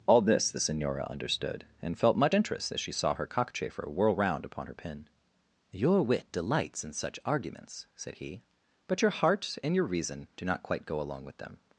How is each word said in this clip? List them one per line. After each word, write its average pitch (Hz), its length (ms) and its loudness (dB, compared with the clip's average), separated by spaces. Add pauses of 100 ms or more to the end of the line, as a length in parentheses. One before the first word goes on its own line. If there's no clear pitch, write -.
All 113 140 10
this 101 300 4
the - 100 -6
signora 71 500 -2
understood, - 560 -6 (160)
and 87 160 -4
felt 117 200 6
much 147 180 4
interest - 380 0
as - 80 -6
she - 120 -8
saw 76 240 0
her - 120 -4
cockchafer - 640 -4
whirl 92 260 2
round 85 300 2
upon 69 220 -10
her 64 80 -14
pin. 76 340 -10 (640)
'Your 156 320 4
wit 117 280 0
delights 98 520 -2
in 78 100 -10
such - 320 -6
arguments,' - 720 -6
said - 200 -12
he, 76 280 -10 (440)
'but 185 140 -2
your 214 100 4
heart - 520 0
and 160 120 0
your 185 100 2
reason 82 420 -4 (100)
do - 80 -8
not 92 180 -2
quite - 220 -4
go 78 160 -2
along 69 240 -8
with 67 120 -14
them.' - 220 -14 (200)